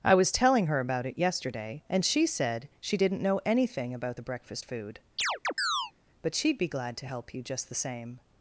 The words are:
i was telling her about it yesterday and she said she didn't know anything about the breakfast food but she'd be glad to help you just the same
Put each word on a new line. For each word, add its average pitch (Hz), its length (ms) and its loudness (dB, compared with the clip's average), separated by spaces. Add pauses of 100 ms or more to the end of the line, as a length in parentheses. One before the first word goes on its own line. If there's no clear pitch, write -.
i 190 120 10
was 185 160 6
telling 254 340 6
her 147 140 2
about 127 260 0
it 131 120 -6
yesterday 127 720 -2
and 185 160 2
she 311 220 4
said 120 440 -2 (100)
she - 180 -2
didn't 190 240 2
know 196 240 2
anything 214 480 0
about 123 240 -4
the 123 60 -12
breakfast - 440 -8
food 110 360 -8 (1200)
but 160 100 -2
she'd 302 240 0
be 175 100 0
glad 123 300 -6
to 135 100 -10
help 131 280 -8
you 131 100 -8
just - 260 -6
the 120 60 -10
same 123 460 -6 (200)